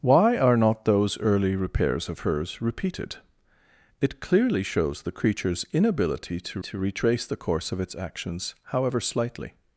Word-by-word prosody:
Why 180 - +7
are 125 - +5
not 110 -1 +3
those 105 -2 +3
early 100 -3 +2
repairs 95 -1 -1
of - - -7
hers 75 +4 -2
repeated? 150 +11 -4 0.8
It - - 0
clearly 200 - +3
shows 75 -6 -1
the - - -5
creature's 95 -5 0
inability 165 - +1
to 95 - -8
to 95 +2 -8
retrace 100 +5 0
the - - -5
course 80 -1 -2
of 95 - -5
its 95 -1 -4
actions, 90 0 -6
however 125 -1 0
slightly. 120 +1 -3
105 Hz, 155 wpm, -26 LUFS, 95-125 Hz, 0.8 s, Why